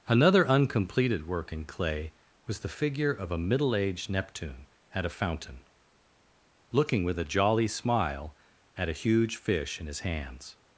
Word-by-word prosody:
Another 170 +10 +7
uncompleted 120 - +2
work 85 -2 -5
in 80 -1 -7
clay 80 +1 -4 0.3
was - - -5
the - - -6
figure 150 -1 0
of 95 -9 -7
a 85 - -1
middle 125 - +1
aged 100 -1 -2
Neptune 80 -7 -6 0.3
at - - -2
a - - -1
fountain, 65 - -5 1.1
looking 130 -6 +2
with 90 0 -2
a 85 - -1
jolly 105 +7 +3
smile 80 -11 -1 0.4
at 90 -2 -2
a - - -2
huge 115 +4 +2
fish - - -2
in 80 - -10
his 75 0 -7
hands. 70 -9 -7
95 Hz, 155 wpm, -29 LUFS, 80-120 Hz, 1.1 s, Another